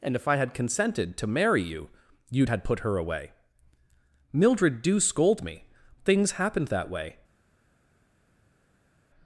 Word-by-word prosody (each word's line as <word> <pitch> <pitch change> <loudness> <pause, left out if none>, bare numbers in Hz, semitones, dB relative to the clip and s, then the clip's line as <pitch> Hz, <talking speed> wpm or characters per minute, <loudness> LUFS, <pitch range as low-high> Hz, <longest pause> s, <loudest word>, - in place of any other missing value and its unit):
'And 135 -3 -3
if 125 - -5
I 145 - +5
had 130 -3 -1
consented 125 - -2
to 110 - -4
marry 195 - +3
you, 80 -4 -9 0.4
you'd 130 +1 +2
had 115 -6 -3
put 120 - -2
her 105 -4 -2
away.' 80 -1 -6 1.0
'Mildred, 175 - +3
do 195 +3 +2
scold 190 +3 +3
me. - - -12 0.4
Things 195 0 +4
happened 185 -7 -2
that 95 -6 -3
way.' - - -8
135 Hz, 135 wpm, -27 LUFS, -, 1.0 s, I